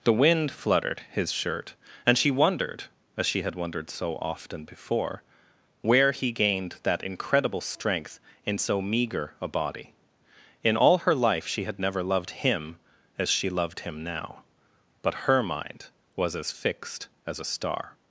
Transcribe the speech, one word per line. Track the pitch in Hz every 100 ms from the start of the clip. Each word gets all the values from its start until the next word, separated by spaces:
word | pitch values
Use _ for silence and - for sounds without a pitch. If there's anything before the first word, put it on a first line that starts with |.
The | -
wind | 110 151 165 151
fluttered | - 110 90 - - -
his | - 85
shirt | - - 82 - - - - -
and | 123
she | 143
wondered, | 131 160 185 - - - _ _
as | - 92
she | 98
had | 90
wondered | 87 85 82 78
so | - 87
often | 80 82 82 - 87
before, | 78 - - 120 87 95 _ _ _ _ _ _
where | 110 123 139
he | 131 127
gained | 117 104 95 90 -
that | 98 87
incredible | 95 92 - 143 131 95
strength | - - 110 90 76 - - _
in | - 101
so | - 101
meager | 98 117 120 92 76 -
a | 87
body. | 82 73 - - _ _ _ _ - - _
In | 113
all | 110 131 175
her | -
life | 147 117 85
she | - -
had | 95 101
never | 95 95
loved | 92 95 87
him | - 135 92 78 85 _ _ _ -
as | 92
she | - 98
loved | 90 85 -
him | 87 78
now. | 82 82 - - _ _ _ _ _ _
But | 92 -
her | - 131
mind | 101 76 - - - _ _
was | - 87
as | 82 76
fixed | - 107 - - - - _ -
as | 80
a |
star. | 78 - 87 80 - - _